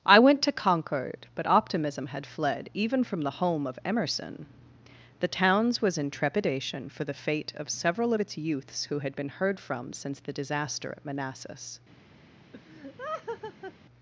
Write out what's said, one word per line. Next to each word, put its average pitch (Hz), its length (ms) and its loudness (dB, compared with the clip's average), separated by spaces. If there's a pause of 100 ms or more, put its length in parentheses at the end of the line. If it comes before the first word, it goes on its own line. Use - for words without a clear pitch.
I 196 140 12
went 277 240 8
to 285 80 2
Concord, - 840 0
but - 100 -6
optimism 151 600 2
had 139 180 -8
fled 139 480 -2
even 233 300 2
from 175 180 -2
the 139 100 0
home 160 360 0
of 127 160 -8
Emerson. 165 640 -4 (760)
The 180 80 2
towns 208 540 4
was 190 160 2
in 143 120 -2
trepidation 143 800 -2
for - 160 -8
the 143 80 -4
fate 151 440 -4
of 151 140 -8
several 226 440 0
of 220 80 2
its - 180 -4
youths 151 480 -4
who 143 140 -4
had 135 160 -4
been 139 140 -4
heard 190 300 -2
from 135 340 -6
since - 260 -8
the - 140 -8
disaster 147 600 -4
at - 100 -20
Manassas. 139 760 -8 (2250)